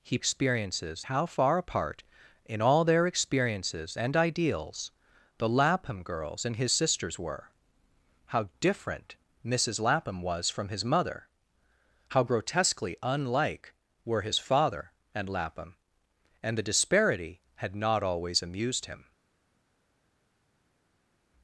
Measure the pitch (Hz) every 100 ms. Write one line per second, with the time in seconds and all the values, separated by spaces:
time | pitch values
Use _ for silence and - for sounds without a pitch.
0 | - 127 - - 135 120 98 - 80 80
1 | - 131 165 - 135 175 - 101 78 -
2 | - _ - _ - 107 117 151 165 165
3 | 175 - - 139 123 104 - 82 78 120
4 | 120 156 170 160 160 85 80 - - _
5 | _ _ _ _ 113 123 147 185 - 98
6 | 90 82 76 - 117 110 127 - 160 -
7 | 90 - 82 71 - _ _ _ _ _
8 | _ _ - 120 104 _ 180 196 - 82
9 | - - _ _ 117 123 - 107 110 151
10 | - 92 90 85 - - 98 101 110 165
11 | 113 - - _ _ _ _ _ _ _
12 | _ 135 117 117 - 170 185 - 98 -
13 | 123 143 135 127 143 78 - _ _ _
14 | - 113 107 - - 135 151 80 - _
15 | _ 107 98 95 82 - 82 - _ _
16 | _ _ _ _ 110 113 107 104 - 185
17 | 214 104 82 90 _ - 104 101 110 107
18 | 95 87 87 87 87 92 117 - - 78
19 | - _ _ _ _ _ _ _ _ _
20 | _ _ _ _ _ _ _ _ _ _
21 | _ _ _ _